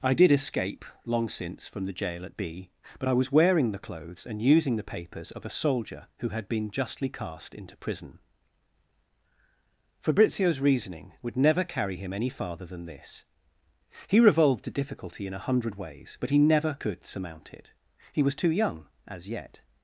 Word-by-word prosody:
I 130 0 +4
did 180 -3 +8
escape, 135 -9 +1 0.2
long 115 -1 0
since, - - -7
from 95 - -6
the 95 - -5
jail 90 -1 -5
at 90 - -13
B, 90 -1 -7 0.3
but 130 -1 -1
I 130 - +3
was 130 +2 +1
wearing 160 -6 +6
the 100 - -7
clothes 85 -3 -11
and 110 -2 -6
using 140 -2 +5
the 105 - -4
papers 85 0 -10
of - - -12
a - - -6
soldier 130 -7 -2
who 120 - -2
had 115 -3 -6
been 110 -2 -2
justly 135 +3 -3
cast 80 - -9
into - - -14
prison." - - -8 1.8
Fabrizio's 175 -3 +3
reasoning 115 - 0
would 120 -1 -6
never 155 +7 +4
carry 100 - -3
him 95 0 -7
any 115 +6 -1
farther 90 -8 -7
than 85 0 -10
this. 85 - -12 0.8
He 215 +4 +6
revolved 160 - +6
the - - -6
difficulty 135 -9 -6
in 95 - -7
a 95 +1 -8
hundred 120 -5 0
ways, 80 -8 -11
but 125 - -3
he 145 +1 +5
never 155 0 +5
could 105 -9 -6
surmount 85 -5 -9
it. - - -19 0.4
He 145 - +3
was 140 +1 +1
too 170 +1 +2
young 160 - -1 0.2
as - - -11
yet. - - -9
120 Hz, 180 wpm, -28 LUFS, 95-145 Hz, 1.8 s, did